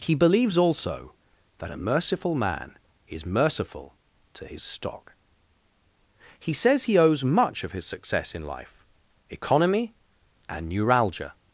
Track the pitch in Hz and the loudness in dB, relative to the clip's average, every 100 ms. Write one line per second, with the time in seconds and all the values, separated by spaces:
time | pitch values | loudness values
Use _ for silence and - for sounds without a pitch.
0 | - 151 170 202 247 175 175 156 - 65 | 0 4 4 4 2 4 2 2 -4 -8
1 | 65 _ _ _ _ _ 85 71 95 143 | -12 _ _ _ _ _ -12 -6 -2 0
2 | 175 - 175 151 101 78 64 - _ _ | 0 -4 -2 -2 -2 -4 -10 -20 _ _
3 | _ 82 85 101 151 - 92 73 69 _ | _ -10 -4 0 0 0 -6 -8 -16 _
4 | _ _ _ - - - - - - - | _ _ _ -18 -14 -8 -8 -6 -8 -10
5 | - _ _ _ _ _ _ _ _ _ | -20 _ _ _ _ _ _ _ _ _
6 | _ _ - - - 156 240 277 - 190 | _ _ -20 -8 -4 2 4 2 4 6
7 | 160 151 127 180 202 107 87 95 - - | 6 4 2 2 2 -2 -8 -6 -6 -8
8 | - 90 - 85 76 65 62 _ _ _ | -2 -2 -2 -8 -8 -10 -14 _ _ _
9 | _ _ _ - - 139 175 202 226 _ | _ _ _ -14 2 4 4 2 -2 _
10 | _ _ _ _ - 85 82 95 107 123 | _ _ _ _ -12 -10 -4 -2 2 4
11 | 107 - 73 - _ | 2 -2 -12 -14 _